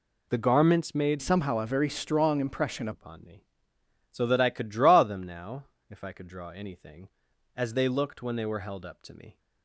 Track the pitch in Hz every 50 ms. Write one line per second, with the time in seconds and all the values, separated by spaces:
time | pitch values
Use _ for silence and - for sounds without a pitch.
0 | _ _ _ _ _ _ - 113 110 123 123 143 160 165 170 170 156 - - 147
1 | 147 147 151 143 - - 185 180 143 139 123 110 110 110 131 135 151 143 - -
2 | - - 151 156 156 156 147 143 135 135 - - 104 - - - 117 110 107 _
3 | _ 82 82 82 - 85 85 - _ _ _ _ _ _ _ _ _ _ _ _
4 | _ _ _ - 123 117 127 123 127 123 - - 120 107 101 113 131 160 180 175
5 | 135 104 104 95 92 90 85 85 87 98 127 143 139 _ _ _ _ _ 101 -
6 | - 95 92 - 92 87 92 92 87 85 82 95 104 101 90 _ - 78 76 80
7 | 95 - _ _ _ _ _ _ _ _ _ 123 123 113 113 131 131 131 127 135
8 | 143 139 - - 123 120 120 117 110 107 107 104 95 101 101 95 87 87 - _
9 | _ - 85 82 82 87 _ _ _ _ _ _